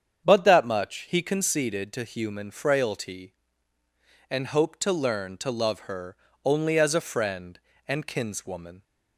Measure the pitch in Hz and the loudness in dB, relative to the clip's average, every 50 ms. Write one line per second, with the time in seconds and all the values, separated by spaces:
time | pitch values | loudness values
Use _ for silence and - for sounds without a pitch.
0 | _ _ _ _ _ 165 196 202 175 208 180 160 117 120 113 104 98 - - - | _ _ _ _ _ 6 6 8 8 8 8 8 6 4 -2 -2 -2 -4 -8 -16
1 | - - - 175 - - 196 196 - - - 156 135 117 98 98 98 104 - 123 | -10 -4 -4 -2 -2 -2 -4 -2 -2 -2 -2 -2 -2 -2 -2 -4 -6 -6 -8 -10
2 | 117 - - 120 110 107 101 101 101 104 - - - 147 139 139 127 110 101 - | -10 -8 -6 -6 -6 -6 -6 -8 -10 -12 -14 -4 0 2 2 2 2 0 -2 -6
3 | - - 92 92 92 92 _ _ _ _ _ _ _ _ _ _ _ _ _ _ | -10 -12 -12 -14 -16 -20 _ _ _ _ _ _ _ _ _ _ _ _ _ _
4 | _ _ _ _ _ _ 131 131 135 - - 151 160 165 - _ - 208 185 165 | _ _ _ _ _ _ -6 -6 -4 0 2 2 2 2 0 _ -2 -2 0 0
5 | 135 123 110 101 95 92 95 - - 135 120 113 113 110 101 - - - 98 92 | 0 0 -2 -2 -6 -10 -10 -6 -6 -4 -2 0 0 -2 -2 -4 -8 -10 -8 -8
6 | 90 90 - _ _ _ _ _ _ 135 143 156 156 160 160 160 151 147 151 165 | -8 -12 -16 _ _ _ _ _ _ 0 0 2 2 2 4 4 4 4 2 -2
7 | - - - 123 110 101 95 90 90 87 87 - _ _ _ _ _ - 135 151 | -2 -2 -2 0 0 0 -2 -6 -10 -14 -18 -20 _ _ _ _ _ -4 -4 -4
8 | 151 - - 151 120 107 98 - - 95 92 87 85 85 90 92 _ _ _ _ | -4 -4 -4 -4 -4 -4 -6 -8 -8 -8 -10 -10 -10 -14 -18 -20 _ _ _ _
9 | _ _ _ | _ _ _